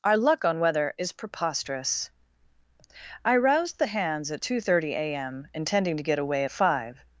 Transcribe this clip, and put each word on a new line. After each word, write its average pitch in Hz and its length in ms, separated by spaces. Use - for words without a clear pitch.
Our 214 140
luck 269 260
on 165 160
weather 156 380
is 180 140
preposterous. - 960
I 247 140
roused 285 400
the 311 80
hands 160 460
at 151 120
two 247 200
thirty 170 340
A 151 220
M, 135 360
intending 170 440
to 151 100
get 151 120
away 139 260
at 139 80
five. 131 500